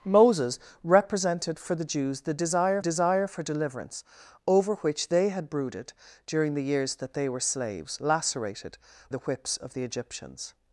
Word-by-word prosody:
Moses 200 - +6 0.3
represented 180 -3 +3
for 180 - -3
the 165 0 -4
Jews 135 -3 -2
the 160 - -3
desire 180 +5 +2
desire 180 +2 +2
for 185 -3 -8
deliverance 150 -5 -5 0.4
over 195 +3 +4
which 150 -6 -1
they 180 +4 +4
had 185 -6 -7
brooded 140 -5 -5 0.4
during 155 -2 +1
the 145 -1 -2
years 140 -1 0
that 130 0 -10
they 140 -2 -1
were 130 0 -5
slaves 105 - -2
lacerated 145 -9 -1 0.3
the - - -6
whips - - -3
of 130 - -14
the 130 -2 -4
Egyptians. 115 - -9
155 Hz, 155 wpm, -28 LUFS, 135-185 Hz, 0.4 s, Moses